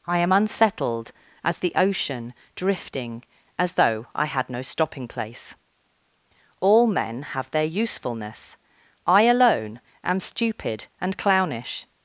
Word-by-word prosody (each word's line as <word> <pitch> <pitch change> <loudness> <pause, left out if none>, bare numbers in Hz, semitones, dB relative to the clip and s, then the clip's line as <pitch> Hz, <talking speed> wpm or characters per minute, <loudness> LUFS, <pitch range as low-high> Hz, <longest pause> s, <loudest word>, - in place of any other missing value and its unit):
I 175 +1 +1
am 175 +1 +2
unsettled 190 - +2 0.3
as 170 0 0
the 180 - -1
ocean, 140 -11 0 0.2
drifting 130 -11 -3 0.3
as 180 -1 0
though 110 +1 +2
I - - +1
had 135 -4 -2
no 125 0 -5
stopping 135 -1 -2
place. 115 0 -6 1.0
All 220 +5 +6
men 130 - -1
have 130 -3 -6
their 155 0 +1
usefulness; 125 - -3 0.5
I 195 +4 +7
alone 230 - +4 0.2
am 185 +1 +1
stupid 215 - -2
and 185 +1 -3
clownish. 185 - +1
160 Hz, 125 wpm, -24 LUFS, 120-195 Hz, 1.0 s, I